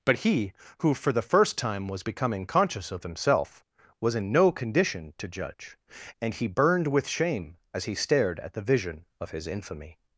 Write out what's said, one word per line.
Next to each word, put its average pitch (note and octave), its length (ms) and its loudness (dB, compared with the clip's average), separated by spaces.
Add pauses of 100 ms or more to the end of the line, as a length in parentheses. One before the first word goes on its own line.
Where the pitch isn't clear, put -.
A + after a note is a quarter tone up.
But B2+ 140 4
he, B2+ 340 0 (280)
who D3+ 120 4
for C3+ 200 0
the A2+ 80 4
first G3 360 4
time G2+ 300 -4
was F#2+ 160 -6
becoming G#2 460 -2
conscious E3+ 440 0
of F#2 120 -8
himself, F2 640 0 (360)
was A#2 140 0
in G2+ 160 -2
no E3+ 200 6
condition G#2+ 680 -2
to G#2 100 -8
judge, - 480 -10 (440)
and A2+ 120 -2
he A#2 140 -2
burned D3+ 400 2
with C#3 200 2
shame G#2+ 500 -2 (180)
as F#2 100 -4
he G#2 100 -4
stared A2 440 2
at - 140 -10
the G#2+ 100 -6
vision F#2+ 420 0 (140)
of F2 120 -8
his D#2+ 160 -6
infamy. D#2+ 520 -8 (180)